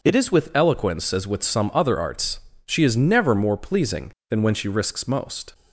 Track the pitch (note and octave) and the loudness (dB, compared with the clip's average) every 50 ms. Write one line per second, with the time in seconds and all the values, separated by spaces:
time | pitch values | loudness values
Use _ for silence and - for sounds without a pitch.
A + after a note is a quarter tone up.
0 | _ C#3 F#3 C4 C4 - F#3+ D#3+ - - - C#3 E3 E3+ C3+ - - F#2+ E2+ D#2+ | _ 2 2 2 0 2 0 0 0 2 0 2 4 4 2 0 -2 -4 -4 -4
1 | - - - F#2+ F#2+ G2+ G2+ G2 - - - A2+ G#2 G#2 - D#3 F3 C3 A2+ - | -4 -4 -4 -4 -2 -2 -4 -4 -4 -2 0 0 -2 0 0 0 0 2 0 0
2 | E2+ D2 - - - - - - - - - - _ - - - D#3 B2+ A2 A#2 | -2 -6 -4 -6 -6 -6 -8 -10 -14 -20 -20 -20 _ -6 0 2 2 2 4 2
3 | C3+ E3 A3 A#3+ G#3 C#3 A2 G2+ G#2 G#2 G#2 - - - F#3 G3+ D3+ A2+ - D2 | 2 4 4 4 4 4 2 2 2 0 0 -2 -2 -2 -2 0 0 -2 -4 -8
4 | B1+ - - _ _ _ A2+ A2 G#2+ A2 G#2+ - - G#2 G2 G#2+ G2 - - - | -8 -12 -16 _ _ _ 0 2 2 2 2 0 -4 -2 -2 -2 -2 -2 -6 -8
5 | - - - - - - - - - - - _ _ _ | -4 -4 -4 -4 -4 -8 -12 -14 -14 -16 -20 _ _ _